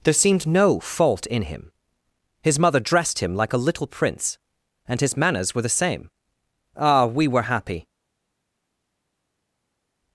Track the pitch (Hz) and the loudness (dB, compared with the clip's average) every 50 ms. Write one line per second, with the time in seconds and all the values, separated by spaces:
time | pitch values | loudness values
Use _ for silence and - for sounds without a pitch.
0 | _ 160 151 - - 202 196 180 - 156 165 185 202 190 127 80 - - - - | _ 2 2 4 4 2 2 2 0 2 2 4 4 4 2 0 -4 -10 0 2
1 | 170 147 107 90 - - 120 117 95 73 80 - - - _ _ _ _ _ _ | 2 2 2 0 -4 -4 -4 -4 -4 -6 -10 -12 -14 -20 _ _ _ _ _ _
2 | _ _ _ _ _ _ _ _ _ 160 143 143 170 175 147 131 107 - 170 175 | _ _ _ _ _ _ _ _ _ -2 2 2 2 4 2 2 0 2 0 0
3 | 165 - - - - 87 90 98 110 - - 123 123 151 - - - - - - | 2 0 -4 -4 -4 -2 0 -2 -2 0 0 0 0 -2 -2 -2 -8 -10 -4 -2
4 | 160 117 - - - - - _ _ _ _ _ _ _ _ _ _ - 123 113 | -2 -2 -2 -4 -6 -6 -6 _ _ _ _ _ _ _ _ _ _ -6 -2 -2
5 | 143 131 - 135 151 180 156 92 92 - - 120 117 117 - - 180 180 117 67 | -2 -2 0 -2 -2 -2 -2 -2 -4 -4 -4 -4 -2 -2 -2 -2 -2 -2 -4 -6
6 | - - _ _ _ _ _ _ _ _ _ _ _ _ _ - 151 147 143 131 | -10 -20 _ _ _ _ _ _ _ _ _ _ _ _ _ -2 2 4 4 4
7 | 123 117 117 147 160 143 123 123 110 120 123 110 - - 92 82 - _ _ _ | 4 2 2 0 0 2 2 0 0 0 -4 -4 -4 -6 -10 -10 -10 _ _ _
8 | _ _ _ _ _ _ _ _ _ _ _ _ _ _ _ _ _ _ _ _ | _ _ _ _ _ _ _ _ _ _ _ _ _ _ _ _ _ _ _ _
9 | _ _ _ _ _ _ _ _ _ _ _ _ _ _ _ _ _ _ _ _ | _ _ _ _ _ _ _ _ _ _ _ _ _ _ _ _ _ _ _ _
10 | _ _ | _ _